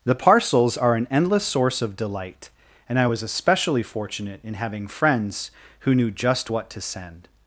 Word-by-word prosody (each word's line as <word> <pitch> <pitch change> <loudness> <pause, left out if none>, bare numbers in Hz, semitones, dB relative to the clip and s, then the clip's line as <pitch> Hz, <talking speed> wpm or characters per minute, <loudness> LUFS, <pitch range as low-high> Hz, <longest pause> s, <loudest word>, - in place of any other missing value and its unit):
The 130 +1 +2
parcels 130 - +5
are 120 -1 +3
an 115 +2 -2
endless 180 +9 +3
source 130 -10 +1
of 110 -4 -4
delight, 100 -4 -8 0.4
and 125 +2 +1
I 125 - +4
was 115 -2 -1
especially 170 - +1
fortunate 105 -2 -8
in 110 0 -9
having 105 -2 -7
friends 115 - 0 0.3
who 135 - +2
knew 120 -3 +3
just 125 +4 -1
what 115 0 -4
to 110 - -12
send. 90 -2 -10
115 Hz, 175 wpm, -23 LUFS, 105-130 Hz, 0.4 s, parcels